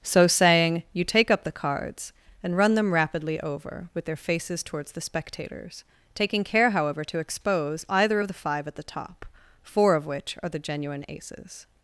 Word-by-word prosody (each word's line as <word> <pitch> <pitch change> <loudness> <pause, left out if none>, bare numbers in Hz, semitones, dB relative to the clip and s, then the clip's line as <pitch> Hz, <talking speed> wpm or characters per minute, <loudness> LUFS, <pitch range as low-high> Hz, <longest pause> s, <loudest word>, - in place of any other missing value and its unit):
So 175 -1 +6
saying, 170 -1 +6
you 175 - -1
take 225 +5 +4
up 215 - +3
the 155 - -5
cards, 140 -2 -6 0.3
and 175 +1 -3
run 205 +2 +5
them 215 -4 +2
rapidly 160 0 0
over 155 +5 -9
with 170 - -7
their 160 - -5
faces 170 +1 -4
towards 150 -2 -9
the 165 - -11
spectators, 165 -1 -9 0.3
taking 210 0 0
care, 225 +5 +4
however, 155 -5 -1
to 165 +2 -6
expose 160 -2 -3
either 205 +2 +3
of 205 0 -1
the 190 - -9
five 145 -3 -4
at 150 - -11
the - - -11
top, - - -13 0.4
four 205 -3 +4
of 155 -1 -1
which 140 -1 -7
are 175 - -4
the 165 -2 -7
genuine 145 -1 -7
aces. - - -15
170 Hz, 190 wpm, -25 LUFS, 155-195 Hz, 0.4 s, So